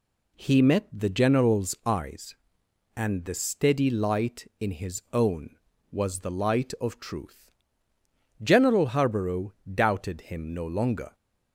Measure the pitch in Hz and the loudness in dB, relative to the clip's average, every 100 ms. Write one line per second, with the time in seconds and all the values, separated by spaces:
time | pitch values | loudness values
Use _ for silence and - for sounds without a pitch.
0 | _ _ _ _ - 135 131 180 - 107 | _ _ _ _ 2 4 6 4 -2 -4
1 | 101 95 127 135 120 104 95 - 117 101 | -4 2 4 4 4 2 -2 -6 -4 -4
2 | 69 73 - - _ _ _ _ _ - | -6 -14 -20 -20 _ _ _ _ _ -6
3 | 110 95 87 82 - - 143 139 135 113 | -4 -4 -6 -8 -8 0 0 2 0 0
4 | 104 104 120 - - _ 107 85 92 90 | 0 0 -2 -6 -20 _ -8 -6 -8 -10
5 | _ 120 113 82 69 _ _ _ _ 98 | _ 0 0 0 -10 _ _ _ _ -4
6 | 98 92 95 90 104 117 131 - 120 - | -4 -4 -8 -2 0 0 -2 -6 -8 -8
7 | - 80 - _ _ _ _ _ _ _ | -12 -12 -12 _ _ _ _ _ _ _
8 | _ _ _ _ 110 214 262 220 139 135 | _ _ _ _ 4 6 6 4 2 2
9 | 135 107 92 90 104 _ - 95 113 98 | 0 0 -2 -2 -6 _ -8 0 2 2
10 | - 85 - 85 78 85 82 87 123 104 | -6 -10 -10 -10 -8 -8 -6 -2 -2 -2
11 | 65 _ _ _ _ | -8 _ _ _ _